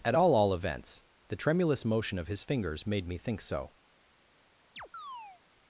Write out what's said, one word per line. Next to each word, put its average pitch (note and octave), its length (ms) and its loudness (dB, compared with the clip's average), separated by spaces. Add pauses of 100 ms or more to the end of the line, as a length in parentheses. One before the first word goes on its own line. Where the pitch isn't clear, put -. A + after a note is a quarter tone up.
At A#2 120 2
all E3+ 180 6
all G#2 180 6
events E2+ 520 -2 (260)
the G#2 60 -6
tremulous D#3 480 2
motion A2 360 0
of E2+ 80 -6
his G2+ 160 -6
fingers F2+ 420 -4
made G#2 220 -2
me F2 100 -4
think G#2+ 240 -6
so. C#2 300 -4 (2000)